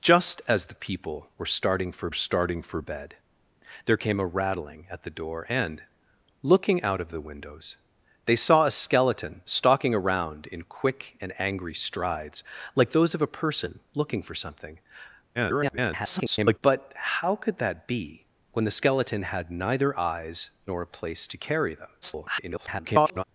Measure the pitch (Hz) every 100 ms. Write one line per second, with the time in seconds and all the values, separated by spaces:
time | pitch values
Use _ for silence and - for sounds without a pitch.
0 | - 175 - - - 104 - - - 90
1 | 80 76 - _ 85 - 104 92 90 -
2 | 85 - - 92 87 85 - 82 76 73
3 | 73 - _ _ _ _ - - - 110
4 | 110 101 92 92 95 92 73 78 90 87
5 | 85 78 80 82 - 127 90 78 - _
6 | _ _ _ _ 131 185 - 180 104 95
7 | 82 82 76 73 71 76 - - _ _
8 | _ _ - 117 - 160 147 - - 127
9 | 127 110 78 92 - - 131 135 131 110
10 | 95 92 82 76 76 85 - - 131 131
11 | - _ 92 - 98 95 87 80 - 95
12 | 90 80 76 - - - - - 120 160
13 | 165 160 151 - 156 - - - _ 143
14 | 147 104 - - 85 - 78 78 _ -
15 | - - _ 120 110 139 143 - 117 -
16 | 107 - 135 - 101 - 139 135 - -
17 | - - 170 208 - 180 110 85 - 120
18 | 78 82 _ _ _ 117 107 - 139 135
19 | 120 104 92 95 85 87 95 127 139 131
20 | 87 82 80 85 - _ - 90 85 -
21 | 85 82 - 87 - 156 143 76 - _
22 | - 76 76 - 90 85 - 98 82 113
23 | 151 - 95